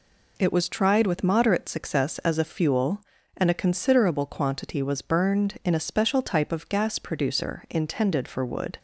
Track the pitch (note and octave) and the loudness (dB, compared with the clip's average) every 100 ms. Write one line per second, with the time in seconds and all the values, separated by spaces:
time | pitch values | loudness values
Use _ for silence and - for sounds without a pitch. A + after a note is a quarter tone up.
0 | _ _ _ _ F#3 F3 - - G3 G#3 | _ _ _ _ 0 2 -2 0 2 4
1 | G#3 F3 F3+ G#3+ A#3+ F#3+ - - - D3 | 2 2 2 4 4 2 -2 -10 -2 0
2 | C#3 - E3+ D#3+ D#3+ - D#3+ B2+ C3+ G#3 | 0 -2 -2 0 -2 0 2 2 0 -4
3 | _ _ _ - F3 F3 F3+ F3+ - C4 | _ _ _ 0 0 2 0 0 2 4
4 | G3+ C#3+ C#3+ - C#3 C3+ - C#3+ C3+ C#3 | 4 0 -4 -2 -2 -2 -6 -4 -2 -4
5 | - E3 F#3+ G3+ G3+ - - E3 - - | 0 0 2 0 -2 -2 -2 0 0 -2
6 | A3 C4+ C4 E3 D3+ D#3+ - G3+ G#3+ - | 0 0 0 0 0 -4 -4 -2 -2 -6
7 | - D3+ C3+ - - - - E3 D#3 - | -8 -4 -2 -2 -4 -8 -6 -4 -4 -2
8 | G#3 D#3 B2+ - B2+ C3 - - | 0 0 -4 -6 -4 -4 -6 -8